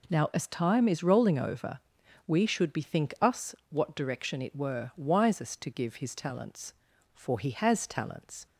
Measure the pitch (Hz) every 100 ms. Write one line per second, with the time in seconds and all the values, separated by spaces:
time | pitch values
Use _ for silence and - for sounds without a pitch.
0 | - 160 151 160 - - 175 233 233 165
1 | 175 208 220 143 - - - - _ _
2 | _ - - 160 214 - 170 156 - 165
3 | 147 - 226 - - - _ 147 - 156
4 | 135 123 - 139 131 139 139 123 123 -
5 | 139 185 226 190 - - - 127 120 -
6 | 127 - 143 123 110 - - _ _ _
7 | _ _ - 113 139 - 220 233 - -
8 | - - - - -